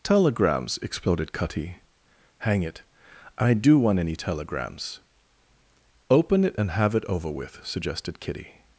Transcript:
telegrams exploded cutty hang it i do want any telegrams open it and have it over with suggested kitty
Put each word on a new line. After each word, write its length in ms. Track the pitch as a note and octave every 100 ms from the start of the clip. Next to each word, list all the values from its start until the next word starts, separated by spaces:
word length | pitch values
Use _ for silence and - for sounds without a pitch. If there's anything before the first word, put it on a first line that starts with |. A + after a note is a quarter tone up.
telegrams 720 | - G3+ E3+ A#2 F#2 C#2+ B1 -
exploded 520 | - - - E2+ D#2
cutty 460 | - E2+ - D#2+ F2 _ _ _ _ _ _
hang 240 | A2+ G2+
it 180 | E2 - _ _ - - - -
i 160 | A#2+
do 240 | A2 C3 D3+
want 200 | A#2 F#2+
any 160 | E2
telegrams 840 | D#2+ - D#2 D2+ C#2 A#1+ - - - _ _ _ _ _ _ _ _ _ _ _
open 340 | C#3 E3 F#3+
it 120 | F#3+ -
and 140 | G2+
have 240 | F2+ G#2+ A2+
it 100 | -
over 240 | F2+ D#2+
with 300 | C#2 C2+ -
suggested 560 | - F2 D#2+ D2+ - -
kitty 420 | - D#2 - - _